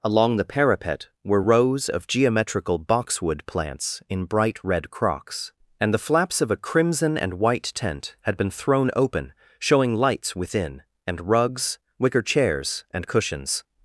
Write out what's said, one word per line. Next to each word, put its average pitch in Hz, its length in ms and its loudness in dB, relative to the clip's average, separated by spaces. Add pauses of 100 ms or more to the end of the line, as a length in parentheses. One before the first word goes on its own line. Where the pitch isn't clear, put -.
Along 110 340 4
the 95 80 0
parapet 117 640 0 (160)
were 101 180 2
rows 120 500 4
of - 180 -6
geometrical 110 720 0
boxwood 85 680 -2
plants 73 640 -6
in 95 160 -2
bright 107 380 0
red 87 260 -2
crocks, - 640 -4 (280)
and 104 140 2
the 110 40 2
flaps 165 440 0
of 110 80 0
a 101 60 2
crimson 165 640 0
and 95 160 -2
white 110 420 0
tent 78 460 -6
had 95 160 -2
been 101 120 0
thrown 135 460 0
open, 85 380 0 (260)
showing 131 360 4
lights 123 400 -2
within, 87 460 -4 (240)
and 87 240 -6
rugs, 123 480 0 (200)
wicker 123 240 2
chairs, 85 720 -2
and 85 160 -6
cushions. - 560 -2 (200)